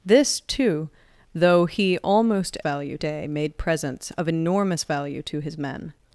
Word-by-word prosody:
This, 250 +8 +6
too, 160 - 0 0.5
though 175 +1 +6
he 185 +1 +1
almost 205 -2 +2
value 145 -1 -4
day 150 0 -5
made 150 0 -4
presents 155 -5 -3
of 175 -2 -3
enormous 170 +1 +1
value 145 -1 -4
to 150 - -6
his 150 +1 -9
men. 145 +1 -8
165 Hz, 145 wpm, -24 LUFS, 150-185 Hz, 0.5 s, This